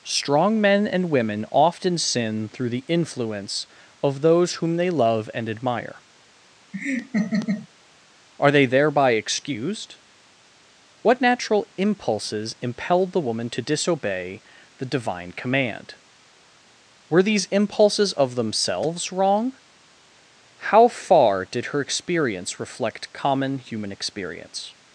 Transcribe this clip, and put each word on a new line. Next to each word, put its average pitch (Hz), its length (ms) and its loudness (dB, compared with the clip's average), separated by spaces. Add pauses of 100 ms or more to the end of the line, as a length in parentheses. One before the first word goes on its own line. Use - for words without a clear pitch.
Strong 180 560 0
men 202 280 4
and 185 240 -2
women 110 400 0
often 170 460 2
sin 110 540 -2
through 127 180 -4
the 120 180 -4
influence 117 800 -4 (340)
of 139 200 0
those 170 340 4
whom 165 220 -2
they 175 120 0
love 113 440 2
and 117 140 -4
admire. 113 500 -6 (2500)
Are 143 100 6
they 139 160 6
thereby 139 460 4
excused? 127 840 -4 (1040)
What 247 200 4
natural 247 460 2 (100)
impulses 113 840 -2
impelled 180 500 0
the 190 80 2
woman 117 300 -4
to - 120 -4
disobey 104 840 -4 (380)
the 135 60 -6
divine 104 500 -6
command? 127 600 -4 (1120)
Were 170 140 6
these 202 280 0
impulses 208 600 2
of 127 240 0
themselves 113 720 -2
wrong? 202 420 0 (1120)
How 226 220 8
far 110 640 4
did 123 160 -4
her 147 140 -4
experience 123 800 -4
reflect - 520 -8
common 135 460 -2
human 107 320 -10
experience? 85 840 -10 (200)